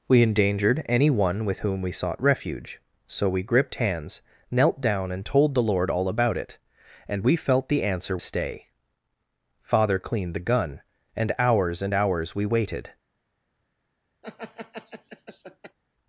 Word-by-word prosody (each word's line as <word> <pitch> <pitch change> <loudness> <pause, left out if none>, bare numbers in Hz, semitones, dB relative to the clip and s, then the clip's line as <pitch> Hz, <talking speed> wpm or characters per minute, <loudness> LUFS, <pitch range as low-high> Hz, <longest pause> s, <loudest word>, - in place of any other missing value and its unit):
We 125 -2 +7
endangered 105 +4 +3
any 120 +5 +4
one 105 -4 +1
with 95 -2 -2
whom 95 -2 -2
we 90 -1 -3
sought 90 0 -4
refuge, 140 0 -1 0.3
so 100 - -1
we 95 0 -1
gripped 125 +5 +2
hands, 90 -10 -2 0.3
knelt 135 +3 +3
down 100 -6 0
and 95 +2 -6
told 140 +2 +3
the 125 - +3
Lord 95 -4 0
all 95 +1 0
about 120 +4 +1
it, - - -8 0.5
and 100 -1 -4
we 130 +7 +5
felt 130 -4 0
the 145 - +1
answer 95 -1 -2
stay. - - -4 0.9
Father 105 -3 +2
cleaned 90 -4 -5
the - - -2
gun, 90 - -1 0.3
and 110 0 -1
hours 100 -8 +2
and 100 0 -1
hours 95 -5 0
we 100 +1 -1
waited. 115 -1 -2
105 Hz, 140 wpm, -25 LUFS, 95-120 Hz, 0.9 s, We